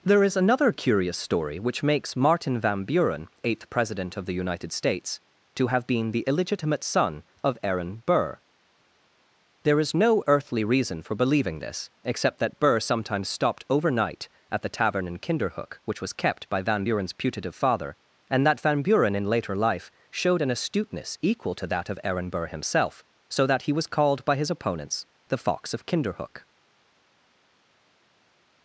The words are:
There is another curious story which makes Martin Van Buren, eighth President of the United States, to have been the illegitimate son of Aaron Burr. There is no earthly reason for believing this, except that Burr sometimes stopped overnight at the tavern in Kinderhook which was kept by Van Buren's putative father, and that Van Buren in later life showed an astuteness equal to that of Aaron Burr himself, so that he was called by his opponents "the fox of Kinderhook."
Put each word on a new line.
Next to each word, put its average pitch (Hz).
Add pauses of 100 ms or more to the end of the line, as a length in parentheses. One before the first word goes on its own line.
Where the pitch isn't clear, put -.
There 196
is 196
another 226
curious 95
story 80
which 120
makes 147
Martin 135
Van 104
Buren, 98 (160)
eighth 117
President 101
of 95
the 92
United 90
States, - (340)
to 127
have 123
been 113
the 113
illegitimate 151
son 90 (220)
of 131
Aaron 92
Burr. 123 (1200)
There 147
is 151
no 214
earthly 139
reason 107
for -
believing 117
this, - (120)
except 123
that 113
Burr 131
sometimes 107
stopped -
overnight 131 (240)
at 104
the -
tavern 101
in 87
Kinderhook -
which -
was -
kept -
by 95
Van 104
Buren's 101
putative 92
father, 90 (340)
and 131
that 151
Van 147
Buren 135
in 101
later 104
life 104 (200)
showed 180
an 135
astuteness -
equal 180
to -
that 87
of 101
Aaron 90
Burr 87
himself, 82 (280)
so 135
that 131
he 147
was 156
called 143
by 143
his 147
opponents 87 (220)
"the 131
fox -
of -
Kinderhook." - (2250)